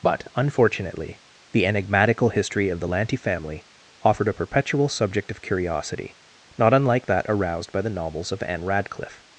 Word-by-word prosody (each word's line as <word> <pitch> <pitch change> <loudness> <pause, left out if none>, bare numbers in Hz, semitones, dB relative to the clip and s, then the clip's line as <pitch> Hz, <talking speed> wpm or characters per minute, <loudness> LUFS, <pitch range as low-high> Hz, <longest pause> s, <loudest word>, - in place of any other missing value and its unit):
But, - - 0
unfortunately, 140 +3 0 0.3
the - - +4
enigmatical 100 +4 +3
history 100 -1 0
of 85 -2 -4
the 85 - -4
Lanty 105 +9 -1
family 80 -10 -5 0.4
offered - - +3
a - - +1
perpetual 140 +1 +1
subject 110 -7 -2
of - - -10
curiosity, 90 -4 -4 0.4
not 110 +3 +6
unlike 125 -2 +4
that - - +1
aroused 90 -5 -2
by 100 - -1
the 115 - -3
novels 80 -3 -6
of 95 - -5
Anne 90 -1 -5
Radcliffe. 100 +1 -4
100 Hz, 160 wpm, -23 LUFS, 90-115 Hz, 0.4 s, not